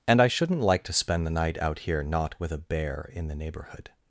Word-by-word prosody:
And 115 Hz, +2 st, +8 dB
I 125 Hz, -, +9 dB
shouldn't 170 Hz, +6 st, +1 dB
like 95 Hz, -3 st, +4 dB
to 95 Hz, -, -7 dB
spend 85 Hz, -1 st, +2 dB
the 80 Hz, -, -3 dB
night 80 Hz, 0 st, 0 dB
out 80 Hz, 0 st, -2 dB
here 80 Hz, -4 st, -2 dB
not 80 Hz, +1 st, -2 dB
with 85 Hz, -2 st, -5 dB
a 80 Hz, -, -4 dB
bear 75 Hz, -2 st, -5 dB
in 85 Hz, -2 st, -6 dB
the 75 Hz, -, -7 dB
neighborhood." 80 Hz, +1 st, -11 dB
80 Hz, 250 wpm, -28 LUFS, 80-90 Hz, -, I